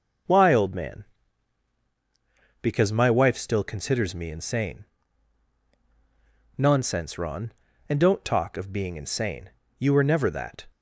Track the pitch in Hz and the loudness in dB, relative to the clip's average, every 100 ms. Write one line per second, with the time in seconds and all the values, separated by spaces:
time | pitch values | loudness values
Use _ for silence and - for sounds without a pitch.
0 | _ _ - 185 190 123 98 95 69 50 | _ _ 2 6 8 6 2 -2 -8 -12
1 | - _ _ _ _ _ _ _ _ _ | -20 _ _ _ _ _ _ _ _ _
2 | _ _ _ _ _ _ 117 - 104 110 | _ _ _ _ _ _ -4 0 0 2
3 | 123 117 135 - - 110 - 104 - 127 | 2 4 4 2 -2 -2 -2 -8 -4 -2
4 | 95 87 82 80 - 120 98 60 - _ | -2 -4 -8 -8 -6 -4 -4 -8 -20 _
5 | _ _ _ _ _ _ _ _ _ _ | _ _ _ _ _ _ _ _ _ _
6 | _ _ _ _ _ - 139 143 123 90 | _ _ _ _ _ 0 2 2 0 -4
7 | 78 - 82 73 113 _ _ _ _ 147 | -6 -8 -6 -6 -10 _ _ _ _ 2
8 | 175 196 - 107 82 - 95 98 92 82 | 2 2 0 -2 -2 -8 -6 -6 -6 -6
9 | 71 - 110 64 - _ _ _ 135 143 | -8 -6 -6 -8 -16 _ _ _ 2 2
10 | 139 160 113 73 58 - - _ | 2 2 0 -2 -10 -14 -20 _